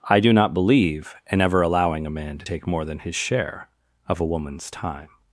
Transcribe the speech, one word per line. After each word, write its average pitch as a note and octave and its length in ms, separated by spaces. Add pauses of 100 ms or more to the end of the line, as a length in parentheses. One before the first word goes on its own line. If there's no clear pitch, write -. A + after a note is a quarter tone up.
"I G2+ 140
do A2+ 140
not G#2+ 220
believe F2+ 600 (160)
in F#2+ 100
ever F#2 200
allowing E2+ 460
a D2+ 80
man D2 240
to - 80
take - 240
more E2 180
than D#2 140
his E2 180
share - 540 (380)
of F2 120
a E2+ 60
woman's D2+ 440
time." D2+ 400 (240)